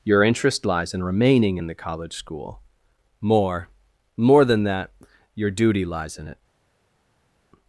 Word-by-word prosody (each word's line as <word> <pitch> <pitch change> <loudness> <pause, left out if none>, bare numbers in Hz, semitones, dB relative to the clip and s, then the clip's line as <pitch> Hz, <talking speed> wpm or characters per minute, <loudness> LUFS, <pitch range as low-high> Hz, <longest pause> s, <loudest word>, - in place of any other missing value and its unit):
Your 100 -1 +4
interest 125 +4 +1
lies 85 -3 -2
in 95 -1 -5
remaining 105 +1 +3
in 85 -1 -7
the 80 - -10
college 85 0 -10
school; - - -12 0.6
more 95 -5 0 0.5
more 135 +5 +6
than 110 -4 +2
that, 95 -3 -4 0.5
your 105 -1 -2
duty 105 -1 +1
lies 80 -3 -8
in - - -15
it. - - -16
100 Hz, 140 wpm, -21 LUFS, 90-115 Hz, 0.6 s, more